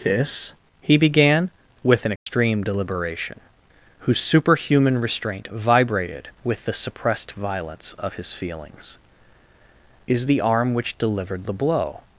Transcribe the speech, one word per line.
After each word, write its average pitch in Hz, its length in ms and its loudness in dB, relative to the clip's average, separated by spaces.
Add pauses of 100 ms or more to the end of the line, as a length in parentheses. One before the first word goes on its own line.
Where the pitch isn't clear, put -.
"This," 107 500 2 (280)
he 151 160 4
began, 151 540 4 (320)
with 123 240 4
an 107 40 0
extreme 110 520 0
deliberation, 92 760 -6 (600)
whose - 200 2
superhuman 143 760 2
restraint 110 540 -6
vibrated 110 800 0 (140)
with 117 220 -4
the 107 80 -2
suppressed - 600 -2
violence 95 680 -8
of 98 160 -6
his - 180 -4
feelings, - 640 -10 (1080)
"is 123 180 0
the 135 160 0
arm 117 340 0
which - 240 -4
delivered 98 480 -4
the 101 80 -4
blow. 117 460 -4 (180)